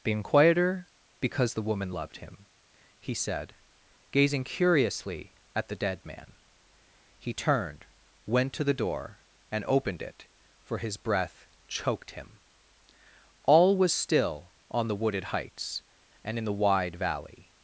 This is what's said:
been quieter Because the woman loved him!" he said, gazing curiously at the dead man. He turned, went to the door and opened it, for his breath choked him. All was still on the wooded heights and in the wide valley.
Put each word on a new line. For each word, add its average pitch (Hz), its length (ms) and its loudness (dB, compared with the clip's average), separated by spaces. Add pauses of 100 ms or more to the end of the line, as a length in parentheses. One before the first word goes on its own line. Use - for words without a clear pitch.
been 107 200 0
quieter 175 640 4 (320)
Because 123 340 0
the 113 80 -4
woman 101 300 -2
loved 82 280 -8
him!" - 300 -16 (520)
he - 140 -6
said, 78 400 -6 (580)
gazing 139 320 2
curiously 120 880 0 (220)
at 110 140 -2
the 110 60 -6
dead 95 300 -4
man. - 280 -14 (840)
He 120 160 -8
turned, 98 520 -2 (400)
went 127 280 2
to 151 120 -4
the 139 80 2
door 95 460 -4 (320)
and 107 160 -4
opened 120 360 0
it, - 240 -12 (360)
for 113 160 -6
his 107 180 -6
breath 95 500 -2 (200)
choked - 440 -4
him. - 280 -16 (1040)
All 180 340 6
was 185 160 2
still 90 580 0 (200)
on 117 160 -2
the 107 80 0
wooded 101 300 -2
heights - 580 -8 (400)
and 113 140 -6
in 113 80 -4
the 107 80 -2
wide 98 420 2
valley. 85 580 -6 (100)